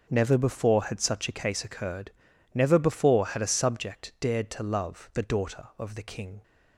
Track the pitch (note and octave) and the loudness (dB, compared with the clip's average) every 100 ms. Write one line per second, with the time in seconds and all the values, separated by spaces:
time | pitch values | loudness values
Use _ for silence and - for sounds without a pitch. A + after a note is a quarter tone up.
0 | _ A#2+ A#2 C3 B2+ - A#2+ G#2+ - F#2+ | _ 2 4 4 2 2 4 4 2 -4
1 | - G#2+ - - G#2+ G2 - - G2 F#2 | -4 -4 -6 -4 -4 -4 -10 -8 -8 -8
2 | G2+ _ _ _ _ B2 C#3 E3 D3+ - | -12 _ _ _ _ 0 4 4 4 4
3 | D3 A#2+ F#2+ - G#2+ - B2+ A#2 G2+ - | 6 6 2 -4 -2 0 0 -2 -10 -12
4 | - _ C3 A2+ G#2 - G#2+ G#2 F2 - | -20 _ -2 -2 -4 -6 -4 -2 -4 -10
5 | - - A2 A2 F#2 - - - A2 G#2+ | -8 -6 -2 -2 -2 -8 -18 -12 -10 -10
6 | G#2 - F#2+ G2+ _ _ _ | -12 -12 -12 -14 _ _ _